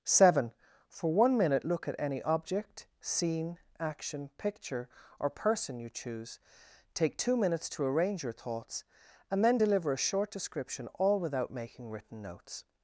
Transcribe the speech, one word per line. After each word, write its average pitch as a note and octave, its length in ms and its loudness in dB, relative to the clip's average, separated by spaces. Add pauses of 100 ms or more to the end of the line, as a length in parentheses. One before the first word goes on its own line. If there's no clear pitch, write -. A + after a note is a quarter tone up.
Seven, D#3 520 6 (340)
For D#3+ 240 -2
one B3 240 6
minute, D3+ 260 4
look E3+ 240 -2
at - 120 -4
any C#3+ 240 -4
object, E3 640 -4 (140)
scene, E3 580 -4 (200)
action, D3+ 600 -6
picture, C3 500 -6 (300)
or D3 100 0
person G#3 500 -2
you A#2 100 -8
choose, A#2 500 -8 (560)
take - 220 0
two B3+ 200 0
minutes F3 320 0
to - 160 -2
arrange E3 380 0
your A#2+ 100 -4
thoughts, - 500 -8 (460)
and G3 160 2
then B3 140 4
deliver G3 340 2
a C3+ 60 0
short G3+ 340 -2
description - 600 -8
all G3 260 2
without C3+ 320 -2
making A#2 380 -10
written A2 320 -10
notes. - 420 -12 (200)